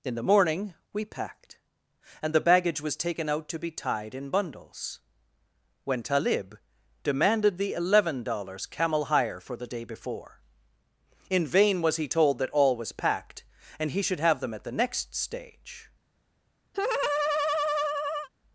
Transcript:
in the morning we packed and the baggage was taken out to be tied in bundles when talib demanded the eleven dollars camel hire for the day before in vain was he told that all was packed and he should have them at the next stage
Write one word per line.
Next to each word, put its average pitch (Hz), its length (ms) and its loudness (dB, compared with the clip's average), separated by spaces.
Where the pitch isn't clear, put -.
in 123 120 -4
the 117 80 -4
morning 185 500 2
we 214 120 -2
packed - 540 -10
and 156 100 -2
the 156 140 4
baggage 170 340 4
was 151 140 -4
taken 165 340 -4
out 156 200 -2
to 160 100 -6
be 170 100 -4
tied 110 460 -4
in 139 160 -6
bundles 151 680 -4
when 127 180 -2
talib 139 560 -2
demanded 180 560 2
the 202 140 -2
eleven 175 500 4
dollars 101 420 -4
camel 156 400 0
hire 123 340 2
for - 160 -8
the 117 120 -8
day 117 160 -6
before 113 580 -8
in 180 160 2
vain 185 380 4
was 160 140 2
he 156 100 -2
told 143 320 4
that 131 100 0
all 139 260 4
was 113 160 -8
packed - 520 -4
and 156 120 -2
he 180 120 -2
should 175 180 -2
have 156 200 4
them 120 140 -4
at 107 100 -10
the 117 80 -8
next 220 420 -4
stage - 760 -10